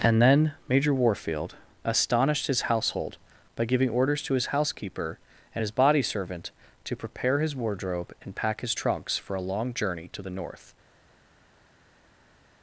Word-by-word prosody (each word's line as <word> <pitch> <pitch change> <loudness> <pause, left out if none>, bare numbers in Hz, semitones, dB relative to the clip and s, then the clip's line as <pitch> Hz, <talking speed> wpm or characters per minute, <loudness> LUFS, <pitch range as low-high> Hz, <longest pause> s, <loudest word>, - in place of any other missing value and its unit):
And 115 -1 +6
then 140 +5 +7
Major 135 +2 +4
Warfield 95 -10 0 0.3
astonished 135 +5 +3
his 135 -4 +2
household 115 -1 0 0.4
by 115 - 0
giving 130 +2 +3
orders 130 +5 +1
to - - -2
his 130 -2 +2
housekeeper 145 -9 -2 0.3
and 115 - -2
his 110 -1 -2
body 140 +3 +5
servant 95 -4 -4 0.3
to - - -3
prepare 130 +3 -1
his 155 -2 -1
wardrobe 95 -7 -3
and 95 - -11
pack 110 0 -1
his 120 -2 -1
trunks - - -1
for 100 - -5
a 95 - -3
long 105 +7 -3
journey 90 -6 -3
to - - -8
the 95 -1 -8
north. 90 -2 -9
115 Hz, 150 wpm, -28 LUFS, 95-135 Hz, 0.4 s, then